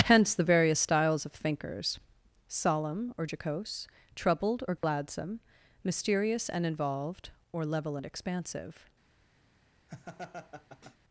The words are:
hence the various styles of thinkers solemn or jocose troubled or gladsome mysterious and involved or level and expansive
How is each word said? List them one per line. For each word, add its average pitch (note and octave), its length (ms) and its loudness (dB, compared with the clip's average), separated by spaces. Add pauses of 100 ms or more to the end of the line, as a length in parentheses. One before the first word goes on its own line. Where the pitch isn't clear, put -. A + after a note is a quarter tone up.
hence A3 280 6
the F3 100 0
various E3 360 6
styles D#3 460 2
of D3 60 -10
thinkers - 680 -4 (480)
solemn D#3+ 680 -2
or E3 120 -4
jocose D3 560 -6 (300)
troubled G3+ 500 2
or F3+ 80 0
gladsome D#3 680 -2 (420)
mysterious G#3 680 0
and E3+ 180 0
involved D3 640 -2 (200)
or D#3+ 140 -2
level D3+ 320 -2
and C#3 100 -4
expansive - 880 -6 (2250)